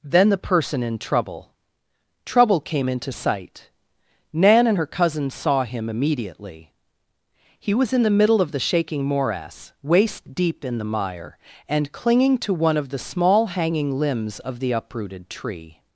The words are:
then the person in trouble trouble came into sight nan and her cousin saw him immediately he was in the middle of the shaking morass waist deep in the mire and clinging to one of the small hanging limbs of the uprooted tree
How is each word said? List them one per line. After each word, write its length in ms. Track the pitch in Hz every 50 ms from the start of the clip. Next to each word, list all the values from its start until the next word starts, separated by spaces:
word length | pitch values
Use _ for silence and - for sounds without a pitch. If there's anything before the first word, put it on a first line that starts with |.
| -
then 260 | 143 170 175 196 214
the 80 | 202
person 440 | 190 - - 190 170 147 - 156 127
in 160 | 120 117 113
trouble 540 | 110 - - 151 123 110 - 87 85 95 _ _ _ _ _ _ _ _ _ _ _ _ _ _ _ _
trouble 340 | - - 247 247 214 202 156
came 300 | _ - 160 143 131 127
into 220 | 127 123 - 135
sight 580 | 120 - - 143 110 98 92 - _ - - _ _ _ _ _ _ _ _ _ _ _ _ _ -
nan 320 | 156 185 202 220 233 247
and 120 | 233 214
her 100 | 180 156
cousin 420 | - - - 180 170 143 151 143 135
saw 340 | - - - 160 139 135 127
him 260 | 110 127 117 110 113
immediately 840 | 107 113 135 156 151 123 110 92 - - 101 95 82 80 80 _ _ _ _ _ _ _ _ _ _ _ _ _ _ _ _ _ _ _
he 140 | - - 202
was 200 | 240 262 - 254
in 100 | 247 233
the 120 | 214 202
middle 260 | 202 208 214 226 214
of 100 | 180 147
the 80 | 143 135
shaking 440 | - - - 170 165 - 160 143 139
morass 720 | 139 143 139 135 117 98 85 78 76 - - - - _ _ -
waist 500 | 143 170 185 226 214 - - _ 135 131
deep 320 | - 180 170 156 _ -
in 140 | 127 120 113
the 60 | 107
mire 520 | 107 107 107 98 95 90 87 85 - - _ _ - - - _ -
and 220 | 147 151 151 -
clinging 480 | - - - 233 240 247 262 269 269 240
to 140 | - - 190
one 240 | 160 160 160 156
of 120 | 151 143 131
the 80 | 135
small 500 | 131 - - - 175 175 180 196 220 226
hanging 520 | 190 175 185 165 165 165 156 147 143 135 135
limbs 400 | 151 147 131 113 110 107 104 -
of 200 | - 131 123 120
the 120 | 131 127
uprooted 580 | 120 113 - _ - 120 107 95 95 92 90 _
tree 520 | - - - 123 95 82 82 80 80 _ _ _ _